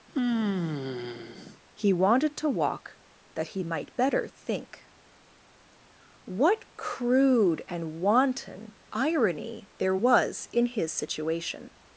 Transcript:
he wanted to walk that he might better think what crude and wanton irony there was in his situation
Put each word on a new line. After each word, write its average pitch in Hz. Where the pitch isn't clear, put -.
he 202
wanted 226
to 311
walk 160
that 160
he 190
might 160
better 247
think -
what 277
crude 247
and 165
wanton 220
irony 233
there 190
was 190
in 240
his 185
situation -